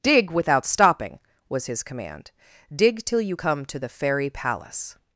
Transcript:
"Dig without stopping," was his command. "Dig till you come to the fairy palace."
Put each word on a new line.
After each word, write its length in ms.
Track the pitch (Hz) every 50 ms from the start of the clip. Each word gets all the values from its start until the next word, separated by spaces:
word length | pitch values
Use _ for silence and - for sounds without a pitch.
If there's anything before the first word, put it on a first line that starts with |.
| -
"Dig 280 | 262 302 254 208 170
without 340 | 165 170 165 - 143 131 -
stopping," 540 | - - - 202 180 160 - 107 87 - - _ _ _ _ _ _
was 160 | 131 131 -
his 180 | - 120 - -
command. 480 | - 131 123 101 78 76 76 - - _ _ _ _ _ _ _ _ 151
"Dig 300 | 143 208 233 226 220 -
till 180 | - 233 233
you 140 | 220 196 180
come 320 | 165 - 165 151 143 139
to 140 | - - 139
the 100 | 135 117
fairy 400 | - - 147 139 139 139 139 139
palace." 680 | - - - 127 117 87 - - - - - - - _ _ _ _